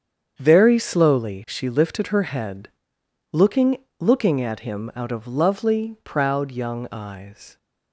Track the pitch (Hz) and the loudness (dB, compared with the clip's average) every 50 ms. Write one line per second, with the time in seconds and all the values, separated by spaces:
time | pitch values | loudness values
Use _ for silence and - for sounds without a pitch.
0 | _ _ _ _ _ _ _ - 131 147 160 185 214 240 240 233 - - - 175 | _ _ _ _ _ _ _ 0 4 6 6 8 8 6 4 2 0 -2 2 4
1 | 165 151 139 127 113 107 98 95 107 - - - 127 127 117 135 160 165 - - | 4 4 4 2 0 -4 -8 -10 -12 -12 -8 -6 -6 -2 2 2 2 2 0 -6
2 | 202 - 208 202 185 139 139 131 113 101 98 98 101 - _ _ _ _ _ _ | -4 -2 -2 -2 -2 -2 -4 -6 -6 -6 -8 -12 -14 -18 _ _ _ _ _ _
3 | _ _ _ _ _ _ - 151 185 208 - 262 254 262 262 - _ _ _ _ | _ _ _ _ _ _ 2 2 2 4 4 2 2 2 0 -2 _ _ _ _
4 | 165 190 262 262 - 180 147 131 123 117 110 - - 120 104 101 110 120 - 123 | 2 2 2 2 2 0 0 0 -2 -4 -6 -6 -6 -8 -6 -6 -8 -10 -8 -8
5 | 123 117 123 110 110 123 120 139 160 190 202 - - 220 220 220 220 220 220 _ | -6 -6 -6 -8 -8 -6 -2 0 0 0 0 0 -2 -2 0 0 -2 -8 -12 _
6 | _ - - 147 139 139 139 139 143 139 123 123 120 117 120 120 123 - - 107 | _ -4 -2 0 0 0 0 -2 -4 -6 -6 -6 -6 -6 -6 -6 -8 -8 -10 -10
7 | 104 104 98 95 98 101 104 _ - - _ _ _ _ _ _ _ _ | -10 -10 -12 -12 -14 -18 -18 _ -20 -20 _ _ _ _ _ _ _ _